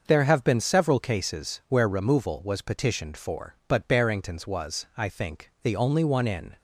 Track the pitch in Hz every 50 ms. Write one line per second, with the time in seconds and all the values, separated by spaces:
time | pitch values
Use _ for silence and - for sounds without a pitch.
0 | _ - 160 147 139 139 160 139 - 151 127 117 - - - 190 170 160 143 117
1 | - - 117 98 - - - 80 71 - - - _ _ 131 123 117 104 95 95
2 | 95 117 143 139 - 92 78 - 87 101 101 95 - - 104 - - 123 101 -
3 | 82 78 78 - - - 82 - - - _ _ _ _ 139 113 - - 139 123
4 | 120 113 107 98 - - 85 85 - 104 98 87 78 76 - - - _ _ -
5 | 110 98 - - 110 82 76 - - _ _ _ _ 135 101 90 123 131 147 160
6 | 165 151 135 127 123 117 98 82 - - - _